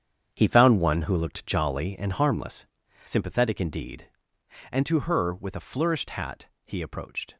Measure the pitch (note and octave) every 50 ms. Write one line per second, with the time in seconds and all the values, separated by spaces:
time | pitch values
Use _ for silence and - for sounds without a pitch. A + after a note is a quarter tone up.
0 | _ _ _ _ _ _ _ - A#2 G2 - A#2+ B2+ C3 A#2 G2 E2 D#2+ D#2 E2+
1 | E2 F#2 F#2+ E2 E2 D#2+ _ - - - - E2+ D#2 D2 C2+ C#2 D2+ F#2 G2 -
2 | G2+ G2 F#2+ - D3 D3 A2+ D2+ - - - - - _ _ _ _ _ _ _
3 | - - - A2+ - A2 - B2 B2 A2+ G2+ - F#2+ D#2+ D2+ E2+ B1 B1+ - -
4 | - _ _ _ _ _ _ _ _ _ - - - - - C3+ C#3 - E3 D3+
5 | A2+ E3 F3 C3 F2+ F2 F2+ F#2 F#2+ F#2+ - D3 - - - B2+ D#3+ E3+ E3 D3
6 | - - - - - C2+ - _ - _ _ _ _ _ - F2+ D#2+ D2 - -
7 | C#2+ - - - - - -